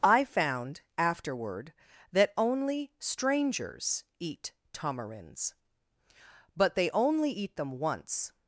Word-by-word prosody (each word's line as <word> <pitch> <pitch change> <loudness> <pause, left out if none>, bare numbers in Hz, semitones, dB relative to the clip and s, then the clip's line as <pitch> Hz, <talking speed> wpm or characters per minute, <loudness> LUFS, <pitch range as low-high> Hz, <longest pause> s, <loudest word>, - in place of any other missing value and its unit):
I 235 +6 +9
found, 140 - -1 0.2
afterward, 155 -4 -1 0.4
that 200 +2 +6
only 275 +5 +1
strangers 275 0 0
eat 165 -4 -7 0.2
tamarinds, 110 - -5 1.0
but 195 -1 +5
they 180 -3 +3
only 295 +7 +3
eat 205 -7 -6
them 135 -4 -5
once. 155 +1 -2
185 Hz, 100 wpm, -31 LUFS, -, 1.0 s, I